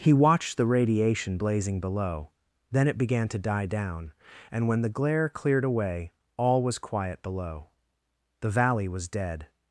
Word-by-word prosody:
He 155 - +7
watched 155 +3 +5
the 125 - +3
radiation 110 -5 +2
blazing 100 -1 -1
below. 95 -5 -4 0.4
Then 135 +2 +4
it 145 - +1
began 125 -3 +1
to 115 - -5
die 105 0 -2
down, 90 -6 -5 0.4
and 115 0 -1
when 115 0 +2
the 115 - -1
glare 150 +6 +1
cleared 140 -3 +1
away, 95 -9 -2 0.3
all 125 +1 +4
was 125 -2 -1
quiet 95 -4 -5
below. 90 -5 -8 0.7
The 110 - -2
valley 120 -3 +3
was 90 -1 -6
dead. 85 -6 -6
110 Hz, 160 wpm, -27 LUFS, 95-125 Hz, 0.7 s, He